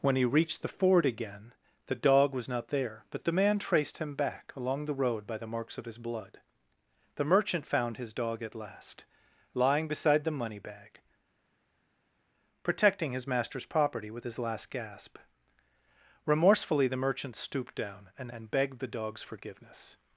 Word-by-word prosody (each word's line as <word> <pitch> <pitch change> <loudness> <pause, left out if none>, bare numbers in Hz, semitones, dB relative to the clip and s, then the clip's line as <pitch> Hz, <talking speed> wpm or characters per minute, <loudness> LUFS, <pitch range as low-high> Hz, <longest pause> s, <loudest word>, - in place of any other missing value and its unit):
When 135 -1 +3
he 130 -1 +4
reached 155 +6 +4
the - - -1
ford 185 -4 +4
again, 115 -2 -4 0.3
the 130 - -2
dog 135 +1 +5
was 125 -1 -4
not 120 -2 -4
there, 120 -6 -3
but - - -7
the 170 - +1
man 200 +4 +3
traced 150 -6 +2
him 150 -3 -5
back 145 0 -3
along 135 +3 -3
the 150 -1 -2
road 120 -6 -1
by 110 - -4
the 115 - -9
marks 115 0 -5
of - - -8
his 115 0 -9
blood. 115 -4 -7 0.8
"The 145 - 0
merchant 175 -2 +3
found 120 -2 0
his 120 -4 -7
dog 115 -1 -3
at 110 0 -7
last, 110 -3 -6 0.5
lying 140 +5 +3
beside 150 0 +4
the 160 - 0
money 115 -7 -5
bag, 105 0 -15 1.6
protecting 190 -10 +3
his 130 -1 -3
master's 125 0 -1
property 145 -9 0
with 120 +2 -10
his 115 -2 -4
last 115 -3 -3
gasp. - - -6 1.1
Remorsefully 155 -3 +5
the 130 0 -3
merchant 135 -2 -1
stooped 130 +1 0
down 100 -2 -7
and 130 -3 -9
and 115 -2 -12
begged 135 -2 0
the 130 - -4
dog's 110 -1 -5
forgiveness. - - -10
130 Hz, 170 wpm, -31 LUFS, 115-145 Hz, 1.6 s, dog